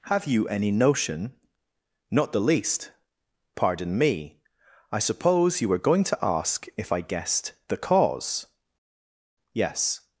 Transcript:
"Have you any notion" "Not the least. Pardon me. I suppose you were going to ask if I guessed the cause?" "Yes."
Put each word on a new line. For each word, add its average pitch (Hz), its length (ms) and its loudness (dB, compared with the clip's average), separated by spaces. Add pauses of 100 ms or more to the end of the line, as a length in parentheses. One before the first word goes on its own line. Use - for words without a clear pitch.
"Have 196 240 0
you 117 200 2
any 104 240 0
notion" 117 640 2 (720)
"Not 139 240 0
the 101 80 2
least. 123 500 0 (640)
Pardon 90 420 0
me. 101 440 -2 (500)
I 107 80 -2
suppose 175 640 2
you 110 80 0
were 92 80 4
going 170 280 4
to - 160 -2
ask - 540 -2
if - 160 -6
I 90 100 0
guessed - 520 -6 (160)
the 101 80 -2
cause?" 104 720 0 (1040)
"Yes." - 480 -2 (180)